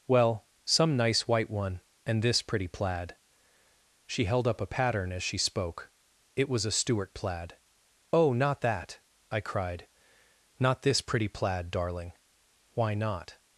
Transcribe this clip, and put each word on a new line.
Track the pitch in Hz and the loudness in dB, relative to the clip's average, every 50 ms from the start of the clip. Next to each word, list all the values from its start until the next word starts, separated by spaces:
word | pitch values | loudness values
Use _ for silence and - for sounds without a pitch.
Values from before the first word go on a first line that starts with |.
| _ | _
"Well, | - 127 123 117 117 113 107 _ _ _ _ _ | 4 6 6 6 4 2 -2 _ _ _ _ _
some | - - - 165 160 147 | 0 4 4 4 4 4
nice | 123 117 117 110 - - | 4 4 4 2 2 2
white | - 117 113 110 - | 2 2 2 2 0
one, | 110 104 101 95 92 90 _ _ _ _ _ | -2 -2 -2 -2 -4 -6 _ _ _ _ _
and | - 113 110 107 | 0 0 2 2
this | 120 117 - | 2 2 0
pretty | - - - 107 95 | -2 -2 -2 -2 -2
plaid." | 87 - - 101 92 90 87 87 87 - _ _ _ _ _ _ _ _ _ _ _ _ _ _ _ _ _ _ | -4 -4 -2 -2 -2 -2 -4 -6 -10 -12 _ _ _ _ _ _ _ _ _ _ _ _ _ _ _ _ _ _
She | - - - 117 | -8 -2 -2 0
held | 92 120 127 120 | 2 2 2 2
up | 120 107 - | 0 0 -2
a | 101 | -6
pattern | - - - 127 123 113 104 92 92 | -6 -2 0 0 0 0 0 -2 -2
as | 90 92 | -4 -6
she | - - - | -6 -4 -4
spoke. | 95 - - _ 107 92 85 - - - - _ _ _ _ _ _ _ _ _ | -2 -2 -2 _ -2 -4 -4 -6 -10 -16 -16 _ _ _ _ _ _ _ _ _
It | - 139 139 | -2 0 0
was | 127 113 107 | 0 -2 -2
a | 107 | 0
Stuart | - - - - 123 104 95 - _ | -2 -2 0 2 0 0 0 -6 _
plaid. | - - 98 87 85 85 85 - _ _ _ _ _ _ _ _ _ _ _ - | -6 -4 -4 -4 -4 -6 -10 -14 _ _ _ _ _ _ _ _ _ _ _ 2
"Oh, | 165 165 143 120 | 4 4 4 4
not | 120 135 143 139 - | 2 2 0 0 0
that!" | - 120 110 87 80 - - - _ _ _ _ _ _ | 0 0 0 0 -4 -10 -16 -20 _ _ _ _ _ _
I | 110 107 | -6 -4
cried. | - - - 107 92 90 87 87 - _ _ _ _ _ _ _ _ _ _ _ _ _ _ _ | -4 -2 -4 -4 -4 -4 -6 -8 -12 _ _ _ _ _ _ _ _ _ _ _ _ _ _ _
"Not | 127 131 131 - | 0 0 0 2
this | - 139 131 - | 2 2 2 2
pretty | - - - 120 110 104 | 0 0 0 0 0 -2
plaid, | - - 117 98 92 90 87 87 | -2 -2 -2 -2 -2 -2 -4 -4
darling? | - 95 87 87 87 87 85 87 - _ _ _ _ _ _ _ _ _ _ _ _ | -2 -2 -2 -2 -4 -8 -10 -12 -14 _ _ _ _ _ _ _ _ _ _ _ _
Why | 120 113 107 107 | -2 0 0 0
not?" | 104 110 110 101 87 78 - - _ _ _ _ | -2 -2 -2 -2 -4 -8 -12 -20 _ _ _ _